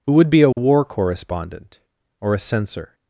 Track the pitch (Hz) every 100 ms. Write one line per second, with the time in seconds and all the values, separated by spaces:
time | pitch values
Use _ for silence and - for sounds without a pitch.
0 | - 151 160 156 143 123 131 143 139 -
1 | 92 90 - 87 85 - 107 _ _ _
2 | _ _ 104 101 - 113 104 - 80 _